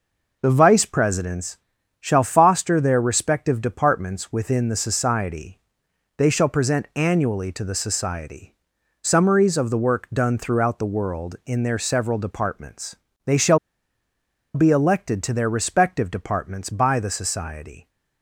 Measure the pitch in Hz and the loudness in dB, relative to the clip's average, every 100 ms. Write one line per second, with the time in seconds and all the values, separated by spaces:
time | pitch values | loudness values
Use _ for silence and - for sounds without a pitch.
0 | _ _ _ _ 135 131 165 214 - - | _ _ _ _ 0 6 6 6 2 0
1 | 107 95 90 90 - - _ _ _ _ | 0 0 -4 -6 -8 -16 _ _ _ _
2 | - 143 123 160 170 180 - 165 139 127 | 0 0 4 6 6 4 0 0 2 2
3 | 120 113 - 151 - 120 113 - 147 - | 2 -2 -2 -2 0 -2 -4 0 0 0
4 | 92 98 - 113 110 127 117 107 - - | -6 -8 -6 -6 -2 -2 -2 -4 -4 -2
5 | 127 117 95 80 92 - _ _ _ _ | 0 -2 -4 -8 -14 -20 _ _ _ _
6 | _ - 147 - 156 147 127 143 - 143 | _ 0 0 2 0 0 0 -2 -4 -4
7 | 160 175 131 101 92 - 98 95 107 - | 0 2 0 -2 -6 -8 -8 -6 -6 -4
8 | 95 85 78 78 - _ _ _ _ _ | -6 -8 -10 -16 -20 _ _ _ _ _
9 | - 165 190 196 196 165 120 117 123 123 | 2 4 4 4 4 2 0 0 0 0
10 | - 120 123 120 - 117 117 - 107 104 | -2 -2 0 0 0 0 0 -2 -4 -2
11 | 98 85 87 - - 123 120 113 - 131 | -4 -4 -8 -12 -6 -4 -2 -2 -2 -2
12 | 113 113 104 - 104 - 71 - - - | 0 -2 -4 -4 -4 -4 -16 -14 -16 -16
13 | _ _ - 139 - 160 _ _ _ _ | _ _ -2 0 4 2 _ _ _ _
14 | _ _ _ _ _ 139 156 143 151 196 | _ _ _ _ _ 2 4 4 2 0
15 | - 104 - 120 113 113 - - 180 - | -2 -6 -4 -2 -2 -2 -2 0 0 0
16 | 98 95 - 98 - 95 - 104 127 131 | -4 -6 -4 -6 -6 -12 -10 0 0 2
17 | 101 - 98 104 80 78 73 64 _ _ | -4 -6 -6 -6 -8 -12 -14 -20 _ _
18 | _ _ | _ _